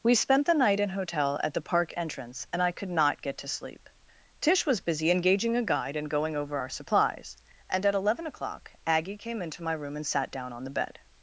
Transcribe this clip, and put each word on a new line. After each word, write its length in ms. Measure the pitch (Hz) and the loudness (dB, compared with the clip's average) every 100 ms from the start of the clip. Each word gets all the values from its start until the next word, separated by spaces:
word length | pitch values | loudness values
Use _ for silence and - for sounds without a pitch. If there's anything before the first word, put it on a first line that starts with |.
We 120 | 233 | 6
spent 320 | 240 - 269 294 | 4 4 4 4
the 80 | |
night 240 | 320 240 202 | 4 4 4
in 100 | 202 | 0
hotel 500 | 190 185 165 139 143 | -2 -2 0 0 2
at 100 | 156 | 0
the 80 | 160 | -2
park 320 | - 170 170 | 2 2 2
entrance, 520 | - 165 - 120 127 - | -2 -4 -4 -8 -10 -6
and 80 | 175 | 0
I 120 | 180 | 0
could 180 | 175 190 | 0 -2
not 320 | 170 147 - | 2 2 2
get 160 | 139 135 | -6 -6
to 100 | 139 | -8
sleep. 400 | - - - - _ - - _ _ | -6 -8 -12 -20 _ -20 -20 _ _
Tish 260 | 302 370 | 2 2
was 160 | - 226 | 2 0
busy 300 | - 156 160 | 0 0 2
engaging 440 | 180 175 190 233 | 2 4 2 2
a 60 | 240 | 0
guide 340 | 214 147 127 | 2 0 0
and 140 | 151 151 | -4 -2
going 260 | 147 156 | 0 0
over 220 | 151 143 | -2 -2
our 140 | 147 131 | -4 -4
supplies, 640 | - - 208 139 - - - _ - - | -8 2 4 4 0 -14 -20 _ -20 -4
and 160 | 190 | 0
at 100 | 196 | 2
eleven 300 | 202 202 247 | 2 0 0
o'clock 460 | 330 - 127 - - - - | -4 -6 -8 -8 -16 -8 0
Aggie 300 | 160 165 208 | 0 0 -8
came 240 | 226 233 | -8 -6
into 200 | 170 151 | -6 -6
my 120 | 165 | -6
room 240 | 160 143 147 | -4 -6 -6
and 100 | 151 | -2
sat 240 | 147 131 | -2 -2
down 220 | 135 127 | -6 -8
on 100 | 120 | -8
the 60 | 131 | -6
bed. 300 | 139 - - _ _ | -4 -6 -10 _ _